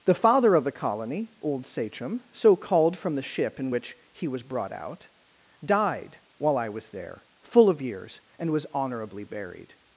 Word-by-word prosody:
The 185 - +6
father 230 -2 +6
of 155 - +4
the 140 - -2
colony, 115 - -5
old 135 -4 -4
Sachem, 220 - -6
so 210 -4 +6
called 170 -2 +3
from 170 -3 -4
the 135 - -3
ship 135 +1 -4
in 130 -1 -3
which 120 -1 -4 0.2
he 170 - -6
was 130 -4 -6
brought 130 0 -6
out, - - -11 0.6
died - - 0 0.2
while 150 +1 +2
I 115 -3 -2
was 110 +1 -11
there, - - -13 0.2
full 235 -2 +7
of 170 -7 +2
years, 120 -8 -9 0.2
and 165 -1 -3
was 155 -1 -1
honorably 115 -7 -5
buried. 100 -3 -12
140 Hz, 180 wpm, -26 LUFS, 120-180 Hz, 0.6 s, full